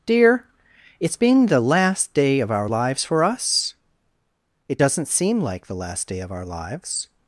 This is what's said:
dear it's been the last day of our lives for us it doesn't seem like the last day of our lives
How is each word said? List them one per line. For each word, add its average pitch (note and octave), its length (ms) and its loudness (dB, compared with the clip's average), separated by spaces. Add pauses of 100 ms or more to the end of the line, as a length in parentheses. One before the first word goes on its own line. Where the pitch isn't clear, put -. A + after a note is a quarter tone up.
dear A#3 400 4 (520)
it's D#3+ 180 -2
been B3+ 320 4
the D3 140 4
last F#3 520 0
day C#3 260 2
of A2 120 -2
our G#2 180 -2
lives A#2 360 -2
for D#3+ 220 0
us - 480 -2 (960)
it C3+ 120 -6
doesn't C#3+ 320 0
seem G#3 320 -2
like F#2 240 -6
the G2 100 -8
last F2+ 320 -10
day F#2 120 -8
of F#2 120 -10
our F2+ 140 -10
lives F2 640 -10 (180)